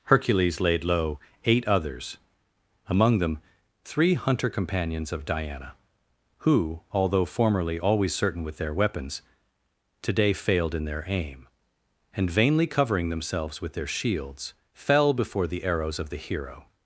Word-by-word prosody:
Hercules 90 -5 +4
laid 85 -2 +2
low 80 -4 0 0.3
eight 120 +1 +4
others, 80 -11 -1 0.7
among 110 +4 +5
them 80 -3 -1 0.4
three 165 +4 +3
hunter 130 -6 0
companions 85 -6 -3
of 80 -3 -6
Diana, 70 -4 -5 0.7
who, 80 +1 +2
although 95 -1 +2
formerly 95 -7 +1
always 100 +1 +2
certain 85 -5 -1
with 80 0 -8
their 75 -1 -4
weapons, 100 -7 -1 0.8
today 105 -2 +2
failed 85 -5 0
in 75 -1 -3
their 75 +1 -6
aim, 75 -10 -5 0.7
and 95 -2 0
vainly 140 - +4
covering 110 - +1
themselves 80 -1 -4
with - - -7
their - - -5
shields 70 0 -3 0.2
fell 145 0 +4
before 105 -7 -1
the 90 +1 -6
arrows 80 -4 -1
of 80 - -6
the - - -7
hero. - - -8
90 Hz, 140 wpm, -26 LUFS, 80-105 Hz, 0.8 s, among